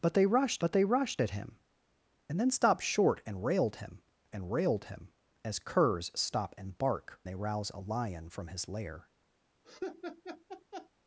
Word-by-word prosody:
But 170 Hz, 0 st, +2 dB
they 195 Hz, -1 st, +8 dB
rushed 245 Hz, 0 st, +3 dB
but 170 Hz, 0 st, 0 dB
they 195 Hz, -1 st, +6 dB
rushed 245 Hz, -, +2 dB
at 115 Hz, -, +1 dB
him; 100 Hz, 0 st, -9 dB, 0.7 s
and 170 Hz, +8 st, -2 dB
then 255 Hz, +2 st, +4 dB
stopped 260 Hz, -, +5 dB
short 205 Hz, -, +4 dB
and 100 Hz, -4 st, -8 dB
railed -, -, +2 dB
him -, -, -13 dB, 0.3 s
and 95 Hz, -4 st, -8 dB
railed -, -, +1 dB
him, -, -, -14 dB, 0.3 s
as 105 Hz, -4 st, -3 dB
curs 85 Hz, 0 st, +2 dB
stop -, -, -1 dB
and 95 Hz, -2 st, -12 dB
bark -, -, -2 dB
they 90 Hz, 0 st, -9 dB
rouse 105 Hz, +1 st, -3 dB
a -, -, -12 dB
lion 100 Hz, -5 st, -5 dB
from 85 Hz, 0 st, -10 dB
his 95 Hz, +1 st, -5 dB
lair. 105 Hz, +4 st, -9 dB
105 Hz, 165 wpm, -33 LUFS, -, 0.7 s, they